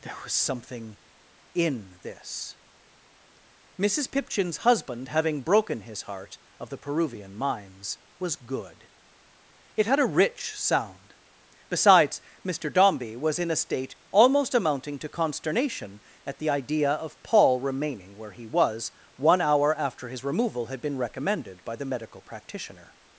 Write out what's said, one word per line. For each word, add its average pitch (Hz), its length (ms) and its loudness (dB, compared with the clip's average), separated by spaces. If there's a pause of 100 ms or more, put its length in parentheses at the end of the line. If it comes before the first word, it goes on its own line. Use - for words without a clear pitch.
There - 220 -12
was - 100 -6
something 120 640 -6 (560)
in 117 480 -2
this. - 560 -12 (1200)
Missus 208 300 0
Pipchin's 190 520 -2
husband 135 520 2
having 151 320 0
broken 165 400 2
his 107 220 -12
heart 98 340 -10 (220)
of 117 100 -10
the 139 80 -8
Peruvian 113 580 -4
mines 101 640 -6 (200)
was 180 180 -4
good. 113 540 -10 (840)
It 214 100 2
had 269 140 2
a 269 60 4
rich 170 500 2
sound. - 580 -4 (560)
Besides, 175 500 6 (240)
Mister 165 260 -4
Dombey 131 460 4
was 151 220 0
in 170 140 -2
a 156 40 2
state 131 380 -4 (180)
almost 262 420 6
amounting 147 460 0
to 151 80 -8
consternation 156 960 -4 (240)
at 139 140 -6
the 156 100 0
idea 147 420 0
of 151 300 -6
Paul 135 380 6
remaining 131 580 -4
where 107 140 -12
he 110 160 -14
was 120 440 0 (260)
one 165 220 4
hour 147 380 2
after 139 300 -6
his 123 160 -10
removal 139 440 -2
had 127 140 -8
been 143 160 -4
recommended 127 680 -4
by 113 120 -6
the 135 100 -6
medical 113 360 -6
practitioner. - 720 -14 (220)